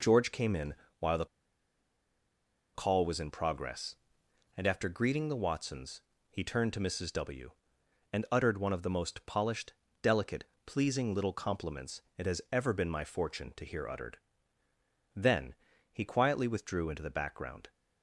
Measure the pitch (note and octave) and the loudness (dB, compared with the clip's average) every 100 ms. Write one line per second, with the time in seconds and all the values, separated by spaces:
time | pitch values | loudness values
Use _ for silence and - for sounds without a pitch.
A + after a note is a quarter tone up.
0 | A2+ A#2 A#2+ - A#2 F2+ D2 - - _ | 8 8 6 0 0 0 -2 -8 -18 _
1 | E2 E2 E2 _ _ _ _ _ _ _ | 2 2 0 _ _ _ _ _ _ _
2 | _ _ _ _ _ _ _ - G2 F#2+ | _ _ _ _ _ _ _ -4 2 4
3 | E2+ E2 D2+ - E2 D2 C2 - - - | 4 0 -6 -2 -2 0 -6 -8 -12 -12
4 | _ _ _ _ _ - F#2+ F#2+ F#2+ F2 | _ _ _ _ _ -2 0 0 -4 0
5 | A#2+ D3 D#3 C3+ F#2 D#2+ - C#2 C2 - | 0 0 -2 0 0 -2 -6 -10 -12 -16
6 | _ _ _ - F2+ A#2+ A2+ G#2+ F#2+ - | _ _ _ -6 -2 2 2 0 -2 -2
7 | F2 D#2+ D2 C2 B1 _ _ _ _ _ | -4 -4 -4 -8 -14 _ _ _ _ _
8 | _ G#2 - B2 A#2+ G2 G2 F#2 F#2 F2+ | _ -2 2 4 4 2 0 0 0 0
9 | E2 - - G#2 A2 A2 - _ _ _ | -2 -6 -4 0 0 -2 -8 _ _ _
10 | A#2+ A2 G2 - - _ - C#3 C#3 C3 | 2 4 2 -6 -10 _ -4 2 2 2
11 | A#2+ G2 F#2+ - - G2+ E2+ C#2 C2 - | 2 2 0 0 -2 -2 -4 -6 -10 -12
12 | _ - F#2 F2 - B2+ C3 G2 E2+ D#2 | _ -4 -2 -2 -2 -2 0 0 0 0
13 | D2 - D#2+ - B1+ - - E2 A#1 B1+ | -4 -2 -4 -4 -10 -12 -8 -6 -6 -8
14 | A#1 - _ _ _ _ _ _ _ _ | -10 -14 _ _ _ _ _ _ _ _
15 | _ G#2 A#2 F#2+ B1+ - _ _ _ - | _ 2 4 4 0 -14 _ _ _ -6
16 | G#2 - C3+ C#3+ A#2+ A2 - F2+ D#2+ D2+ | -2 4 4 4 0 -2 -2 -2 -2 -4
17 | D2+ D2+ D2 - B1+ C2+ - _ _ _ | -4 -4 -4 -6 -10 -10 -18 _ _ _